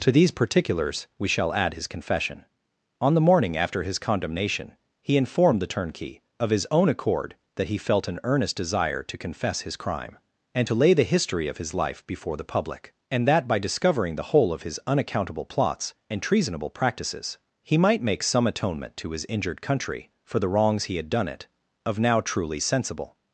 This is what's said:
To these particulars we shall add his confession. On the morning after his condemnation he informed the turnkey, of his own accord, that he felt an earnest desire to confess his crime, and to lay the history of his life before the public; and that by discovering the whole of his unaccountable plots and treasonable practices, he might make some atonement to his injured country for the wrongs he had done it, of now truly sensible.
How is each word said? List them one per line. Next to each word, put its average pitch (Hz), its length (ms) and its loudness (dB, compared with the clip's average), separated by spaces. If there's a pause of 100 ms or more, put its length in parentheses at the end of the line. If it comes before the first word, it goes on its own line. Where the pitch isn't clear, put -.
To 135 100 4
these 151 200 6
particulars 85 720 0 (140)
we 101 80 -2
shall 85 260 0
add 90 220 0
his 80 100 -8
confession. - 600 -4 (540)
On 139 140 2
the 160 140 4
morning 131 280 4
after 85 280 0
his 92 160 -4
condemnation 90 720 -2 (320)
he 139 140 2
informed 135 420 4
the 90 80 0
turnkey, 80 540 -6 (180)
of 110 120 0
his 104 200 2
own 175 160 4
accord, 90 480 0 (220)
that 95 100 0
he 101 100 -2
felt 101 300 0
an 87 160 -6
earnest 127 320 0
desire 82 480 -2
to - 140 -12
confess - 460 -6
his 85 120 -8
crime, 71 420 -8 (380)
and 123 140 0
to 117 80 0
lay 147 180 6
the 131 180 4
history 90 360 0
of 71 100 -6
his 82 160 -8
life 78 320 -4
before - 320 -6
the 78 140 -12
public; 78 420 -6 (160)
and 123 180 0
that 143 200 4
by 113 100 2
discovering 98 600 0
the 78 120 -6
whole 113 240 6
of 78 80 -6
his 80 240 -8
unaccountable 104 600 -2
plots - 500 -2 (160)
and 104 100 -4
treasonable 95 480 0
practices, - 680 -4 (240)
he 151 140 2
might 202 260 4
make 104 220 0
some 120 240 2
atonement 78 480 -4
to 80 160 -8
his 80 140 -8
injured 92 340 -4
country - 480 -4 (160)
for - 160 -2
the 95 80 0
wrongs 107 420 2
he 90 60 -2
had 78 120 -6
done 104 200 0
it, - 180 -12 (380)
of 110 160 -2
now 117 180 4
truly 80 400 -2
sensible. 76 560 -4 (180)